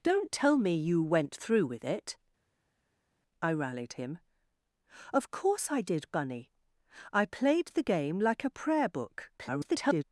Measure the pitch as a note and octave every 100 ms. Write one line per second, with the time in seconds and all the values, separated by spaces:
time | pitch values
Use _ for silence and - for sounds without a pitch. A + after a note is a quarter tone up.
0 | E4 G4 G4 - C#4+ D4 G3 E3 D#3+ E3+
1 | D#3+ E3 D3 - - A3+ C#3+ A#2 B2+ F3+
2 | - - _ _ _ _ _ _ _ _
3 | _ _ _ _ E3 D#3+ C3+ B2 A#2+ -
4 | B2+ E3 _ _ _ _ _ _ _ -
5 | - F#4 - - F#4+ G4+ - C#4+ F#3+ E3
6 | - E3 C#3 B2 A#2 _ _ _ _ -
7 | - G3+ G#3 - C4+ E4 E4 - B3+ F3+
8 | C#3+ F3+ A3 A3+ C4 - - G#3+ - C#3
9 | A#2 - - - - C#3 - E4+ - E3
10 | -